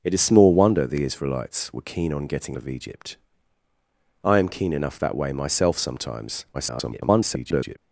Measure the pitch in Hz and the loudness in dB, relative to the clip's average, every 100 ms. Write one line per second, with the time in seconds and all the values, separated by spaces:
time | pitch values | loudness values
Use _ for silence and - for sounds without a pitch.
0 | 90 95 - 110 98 87 104 92 64 71 | -2 -2 6 8 10 8 4 4 0 -2
1 | 69 - 69 65 - - - 64 - - | -4 -4 -6 -6 -8 -12 -10 -12 -10 -6
2 | 82 73 71 71 - 69 67 64 - - | -4 -4 -6 -8 -8 -10 -10 -10 -12 -16
3 | - - _ _ _ _ _ _ _ _ | -16 -18 _ _ _ _ _ _ _ _
4 | _ _ 101 101 92 - 95 73 71 - | _ _ 2 2 2 -2 -4 -2 -4 -4
5 | - 55 71 67 71 - 90 82 - 64 | -6 -4 -4 -4 -4 0 0 0 -6 -8
6 | 67 57 55 - - 67 62 60 62 - | -10 -10 -12 -14 -10 -10 -8 -8 -10 -4
7 | - 110 107 65 62 76 - - _ | 2 4 2 -4 -2 -2 -2 -12 _